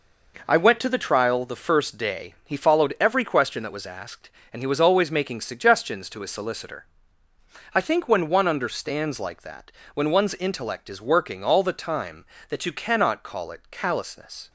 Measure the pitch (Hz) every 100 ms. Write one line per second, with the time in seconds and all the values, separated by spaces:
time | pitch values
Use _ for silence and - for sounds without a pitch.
0 | _ _ _ - - 160 196 233 254 220
1 | - 139 123 123 123 120 - 156 - 107
2 | 110 92 90 _ _ 139 160 156 143 -
3 | 208 254 233 151 135 120 110 98 95 90
4 | 101 - - _ _ 120 135 139 170 185
5 | 160 156 143 117 - 123 233 226 - 101
6 | 92 110 98 - 107 107 - 71 - _
7 | _ _ _ _ _ - - 190 185 339
8 | 285 208 156 185 185 151 120 - - 147
9 | 156 120 92 87 78 71 - - - -
10 | 151 175 208 - 185 - 113 92 - 98
11 | 110 170 160 95 101 170 185 170 - 151
12 | 92 78 _ - - 143 175 - - 226
13 | 160 104 - 95 82 82 _ - 185 147
14 | - - - - -